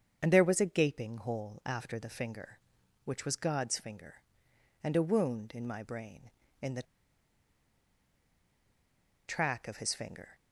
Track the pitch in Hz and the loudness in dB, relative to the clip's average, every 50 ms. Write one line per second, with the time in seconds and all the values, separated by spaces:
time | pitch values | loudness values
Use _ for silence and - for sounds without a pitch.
0 | _ _ _ _ - 165 175 185 180 175 185 - 208 175 _ - 156 143 - - | _ _ _ _ 4 8 8 10 10 8 6 4 2 2 _ 4 4 4 2 -4
1 | 120 107 117 117 98 120 117 110 104 104 104 - _ 127 127 117 - - 120 113 | -8 -6 -8 -6 -4 -4 -2 -2 -4 -8 -12 -8 _ -4 -4 -4 -4 -6 -8 -6
2 | 104 113 - - 127 113 110 107 90 - - _ _ _ _ _ _ _ _ _ | -6 -10 -6 -6 -6 -6 -6 -10 -10 -14 -16 _ _ _ _ _ _ _ _ _
3 | _ - 131 - - 143 135 - - 165 151 139 127 113 - - - 113 104 92 | _ -6 -6 -4 -2 -4 -2 0 0 0 0 0 -2 -2 -4 -6 -6 -12 -12 -12
4 | 82 76 - - _ _ _ _ _ _ _ _ _ _ _ _ - 151 151 165 | -14 -18 -18 -20 _ _ _ _ _ _ _ _ _ _ _ _ -4 2 2 2
5 | 160 160 220 220 180 131 120 110 107 110 - 117 120 120 113 107 110 - 120 113 | 4 4 4 4 4 2 0 -4 -6 -8 -8 -6 -6 -4 -6 -6 -8 -8 -8 -8
6 | 113 104 98 - - 117 _ _ _ _ _ _ - 135 131 123 - _ _ _ | -8 -10 -16 -18 -20 -20 _ _ _ _ _ _ -6 -4 -4 -4 -8 _ _ _
7 | _ _ _ _ _ _ _ _ _ _ _ _ _ _ _ _ _ _ _ _ | _ _ _ _ _ _ _ _ _ _ _ _ _ _ _ _ _ _ _ _
8 | _ _ _ _ _ _ _ _ _ _ _ _ _ _ _ _ _ _ _ _ | _ _ _ _ _ _ _ _ _ _ _ _ _ _ _ _ _ _ _ _
9 | _ _ _ _ _ - - - 165 143 127 117 - - 107 - 110 - - - | _ _ _ _ _ -8 -2 0 0 0 0 -4 -6 -10 -8 -6 -4 -4 -4 -4
10 | 110 - - - 95 - - _ _ _ | -8 -10 -10 -14 -16 -20 -20 _ _ _